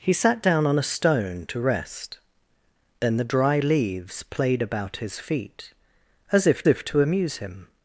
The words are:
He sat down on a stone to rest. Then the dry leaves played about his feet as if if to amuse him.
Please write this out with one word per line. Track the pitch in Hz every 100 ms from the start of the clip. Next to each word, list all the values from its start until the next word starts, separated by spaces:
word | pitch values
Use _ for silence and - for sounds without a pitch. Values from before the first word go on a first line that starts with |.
He | -
sat | 180 233 233
down | 190 160
on | 151 143
a |
stone | 135 - 165 139 95 90 85
to | 120
rest. | 127 101 - - - - _ _ _ _ _ _ _ _
Then | 120 113
the |
dry | 117 131 135 147
leaves | 143 156 107 92 90 -
played | - - 131 127
about | 113 107 98 -
his | 107 -
feet | - 151 101 - - _ _ _ _ _ _
as | 202 185
if | 139 165
if | 127
to | - 147
amuse | 143 190 170 -
him. | 98 95 92 _